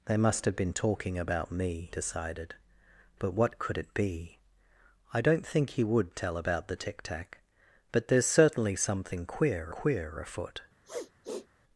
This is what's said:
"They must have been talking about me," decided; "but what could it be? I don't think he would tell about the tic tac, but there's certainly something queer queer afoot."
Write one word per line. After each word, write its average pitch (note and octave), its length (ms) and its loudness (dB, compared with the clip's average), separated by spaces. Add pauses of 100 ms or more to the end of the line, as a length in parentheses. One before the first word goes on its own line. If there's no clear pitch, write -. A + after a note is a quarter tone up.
"They G#2+ 120 2
must A2 280 4
have G2 100 2
been F2+ 180 0
talking F#2+ 460 0
about E2+ 320 -2
me," F2 420 -4
decided; E2 640 -6 (640)
"but F#2 140 -2
what A2 260 2
could - 180 -2
it - 160 -6
be? F2 460 -2 (760)
I A#2 80 2
don't D#3 240 4
think D3 260 0
he A#2+ 120 0
would G#2+ 320 2
tell F2 220 -4
about E2+ 320 -2
the F2+ 80 -4
tic - 240 -10
tac, - 400 -10 (500)
but - 160 2
there's B2+ 200 6
certainly A#2 500 6
something F#2 480 -2
queer F2 480 -2
queer F2+ 500 -4
afoot." - 460 -8 (1120)